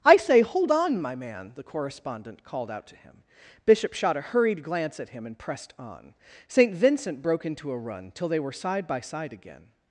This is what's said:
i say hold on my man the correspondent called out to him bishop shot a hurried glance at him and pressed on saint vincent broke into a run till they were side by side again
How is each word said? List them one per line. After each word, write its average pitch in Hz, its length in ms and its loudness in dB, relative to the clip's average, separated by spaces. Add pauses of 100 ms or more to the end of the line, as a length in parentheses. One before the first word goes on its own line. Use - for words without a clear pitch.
i 330 140 10
say 247 240 6
hold 339 300 0
on 311 280 2
my 131 140 -4
man 110 400 -10
the 135 100 -16
correspondent 123 800 -8
called 120 280 -8
out 107 160 -12
to - 80 -20
him - 260 -20 (460)
bishop 220 260 6
shot 170 240 0
a 139 120 -8
hurried 226 340 2
glance 160 360 -4
at 120 100 -10
him 113 180 -12
and 113 100 -12
pressed - 400 -12
on 90 380 -16 (320)
saint 240 260 4
vincent 190 480 0
broke 165 240 -2
into 151 240 -6
a 127 80 -4
run 101 340 -10
till 180 160 -6
they 160 120 -2
were 139 120 -6
side 185 360 -6
by 135 120 -4
side 151 320 -10
again 87 380 -20 (220)